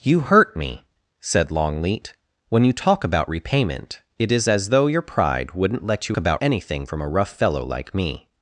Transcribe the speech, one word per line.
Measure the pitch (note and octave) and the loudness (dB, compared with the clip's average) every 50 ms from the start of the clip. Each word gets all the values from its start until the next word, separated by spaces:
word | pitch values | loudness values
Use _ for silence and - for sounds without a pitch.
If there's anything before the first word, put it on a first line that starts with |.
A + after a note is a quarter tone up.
| - | 2
You | B2 E3 F3 | 2 2 2
hurt | C3+ - G3 G#3+ G#3 - - | 2 6 6 6 6 4 0
me,' | D#2+ D2+ C2 A#1+ - _ _ _ _ _ _ _ _ | -6 -6 -6 -8 -12 _ _ _ _ _ _ _ _
said | - - - G2+ E2 C#2+ | -10 0 2 2 2 2
Longleat, | D#2 D#2+ D#2 D2+ D2+ D#2 D#2+ F2+ G#2+ A2+ - - - _ _ _ _ _ _ _ | 0 0 0 0 0 -2 -2 -2 -2 -4 -6 -16 -20 _ _ _ _ _ _ _
'when | A2+ A#2 B2 | 2 4 4
you | B2+ B2 | 4 2
talk | - - F#3+ G3 G3 - | 2 0 0 0 2 0
about | E2 E2 E2 D2 - | -2 -2 -2 -2 -2
repayment | E2 E2 - - C#3 C#3 B2+ E2+ C2+ - - _ - - _ _ _ | -6 -8 -4 -2 -2 0 0 -2 -4 -8 -12 _ -18 -20 _ _ _
It | _ A2+ G#2 | _ -2 0
is | A#2+ A#2+ A2+ | 0 0 2
as | A2+ G#2+ G2+ F#2+ G2+ | 2 2 0 0 2
though | B2+ C3+ C#3+ | 2 2 2
your | D3 D3+ E3+ E3+ | 2 0 -2 -4
pride | - - - F#2 C#2+ C2 B1+ C2 C2 | -2 -2 0 0 2 0 -2 -4 -6
wouldn't | - F2+ F#2 F#2+ A#2 - - | -4 -2 -2 -2 -2 -4 -2
let | G#2+ G#2+ - - - | -4 -4 -4 -2 -4
you | G#2+ | -4
about | F#2+ E2 E2+ D#2 - | -2 0 0 0 0
anything | - C#3+ C3+ F#2 - - D#2 C#2+ C#2 | 0 -2 -2 -2 -4 -6 -8 -8 -6
from | - D#2+ D2+ | -6 -6 -6
a | D2+ D2 | -4 -2
rough | D#2 F#2+ G2 - - | 0 0 -2 -2 -2
fellow | - A#2+ G2 D2+ C#2 B1 | -2 0 0 0 -2 -4
like | B1+ B1 B1+ C2+ - - | -4 -6 -8 -8 -6 -4
me. | F#2+ F#2 D#2 C2 - _ _ _ _ | -4 -4 -4 -6 -10 _ _ _ _